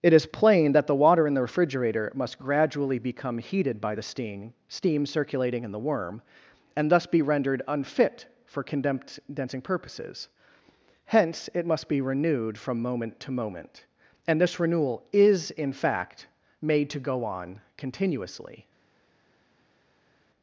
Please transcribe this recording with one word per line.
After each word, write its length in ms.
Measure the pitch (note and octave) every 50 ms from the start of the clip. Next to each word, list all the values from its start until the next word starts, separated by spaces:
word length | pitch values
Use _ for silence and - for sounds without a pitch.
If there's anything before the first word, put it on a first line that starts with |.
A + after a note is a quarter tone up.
| -
It 100 | F3 D#3+
is 120 | D#3 -
plain 460 | - - - G#3+ A3 G#3 F3 D#3 C#3+
that 160 | C#3 D3+ C#3+
the 80 | C#3+ C#3+
water 320 | C3+ D3+ D#3+ F3+ E3+ D#3
in 80 | D3 C#3+
the 80 | C3+ B2+
refrigerator 680 | A#2+ - F3+ F3 D3 C3 C3 B2 A2+ G#2+ A2+ G#2+ - -
must 240 | C3+ C3 B2 - -
gradually 580 | C3+ B2+ C#3+ D3 D#3 D3 - C#3+ C#3+ C3+ C3+
become 400 | A#2+ A2 B2+ A#2+ - - C3 A#2
heated 420 | A#2 A2+ - F#3 G3 F3 C3+ A#2 G#2
by 140 | A2+ G#2+
the 100 | G#2+ G#2+
steam 520 | G#2+ - - - A#2+ G#2+ G2+ G2 G2+ A2+ - _ _ _
steam 360 | - - - F3+ D3+ D3 D3
circulating 580 | C3+ - D#3 C#3+ - - C3 B2+ B2 A#2+ A#2+ A#2+
in 80 | G#2+
the 80 | G2 G#2+
worm, 420 | A#2 D3+ D3 A#2 F#2 F2 G2 A#2+ _ _ _ - - - _ _ _ _ _
and 160 | D3+ D3+ D3+
thus 160 | E3+ F3 -
be 160 | - - E3
rendered 400 | D3 C#3 D3 C#3+ C3 C3+ C3+ C3 -
unfit 580 | - D3 C#3+ C3+ - - - A#3 - - - - _ _ _ _
for 180 | _ - C#3+ C3+
condensing 1000 | - - C#3+ C3 C#3+ C3+ B2+ - - - - _ - C#3+ C#3+ C3 B2 - C3
purposes. 680 | - - F#3+ - - - - - - - - - - _ _ _ _ _ _ _ _ _ _ _ _ _ _ _ _
Hence 440 | - - A3+ F3+ D#3+ E3 - - - -
it 120 | F#3 E3+
must 240 | E3+ D#3+ C#3 - -
be 100 | D3+ C#3
renewed 580 | C3 C3 C3+ C3+ D3+ E3+ D3+ B2 A2 A2 G#2+
from 240 | G#2+ - C3+ B2 A#2
moment 400 | A#2 B2 B2 A#2+ A#2 A2 - _
to 100 | - C#3
moment, 540 | C3 B2 A2+ G#2+ F#2 E2+ D#2+ - _ - _ _ _ _ _ _ _ _ _
and 120 | - D#3+ D#3
this 200 | F3+ E3+ - -
renewal 440 | E3+ E3 E3+ E3+ D3 C3 A#2 - - _
is 380 | - G3+ G3+ G#3+ G3+ F3+ D#3 -
in 200 | D#3 - D3+ C#3
fact 560 | C3+ - - D3 A2+ F#2 F2+ - - - - _ _ _ _ _ _ _
made 280 | - D#3 D3+ D3 D3 C#3+
to 100 | - C#3+
go 240 | C3 D3 C3 B2+ A#2
on 380 | G#2+ F#2+ F#2 F2+ F2+ F#2 - _ _ _
continuously. 880 | - C#3+ C3 - - G3 F#3+ D#3 A#2 F#2 F2+ - - - - - - - _ _ _ _ _ _ _ _ _ _ _ _ _ _ _ _ _ _ _ _ _ _ _ _ _ _ _ _ _ _ _ _ _ _ _